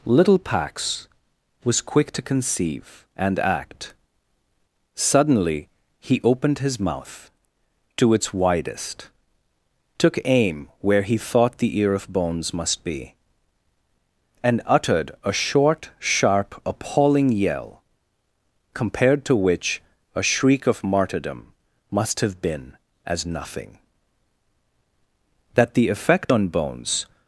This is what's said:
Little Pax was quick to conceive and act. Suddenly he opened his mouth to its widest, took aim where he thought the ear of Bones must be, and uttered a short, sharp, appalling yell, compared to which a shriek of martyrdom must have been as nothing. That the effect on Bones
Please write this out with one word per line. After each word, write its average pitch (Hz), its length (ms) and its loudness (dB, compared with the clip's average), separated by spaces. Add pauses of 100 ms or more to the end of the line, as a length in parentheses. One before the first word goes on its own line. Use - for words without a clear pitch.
Little 180 340 6
Pax - 680 -6 (560)
was 120 160 0
quick - 340 0
to - 100 -6
conceive 90 800 -4 (100)
and 95 220 0
act. - 560 -4 (1000)
Suddenly 104 760 2 (300)
he 127 240 -2
opened 135 340 0
his 131 220 -6
mouth 76 500 -8 (680)
to 113 180 4
its - 180 -4
widest, 87 760 -4 (920)
took 170 260 2
aim 98 440 0 (100)
where 101 240 2
he 113 160 -2
thought 120 400 0
the 117 180 -2
ear 101 160 2
of 98 180 -6
Bones 85 400 -2
must 85 320 -6
be, 69 300 -10 (1300)
and 120 240 2
uttered 92 460 2 (120)
a - 80 -2
short, - 680 0
sharp, - 640 0
appalling 143 680 2
yell, 73 520 -2 (920)
compared 131 520 2
to 135 100 2
which 92 480 0 (320)
a 92 80 -2
shriek 135 420 2
of 113 180 0
martyrdom 85 720 -2 (380)
must 104 300 -2
have 98 200 -2
been 71 340 -6 (300)
as 85 180 -4
nothing. 73 540 -10 (1800)
That 117 220 2
the 117 140 4
effect 147 440 2
on 107 160 4
Bones 69 640 -4 (200)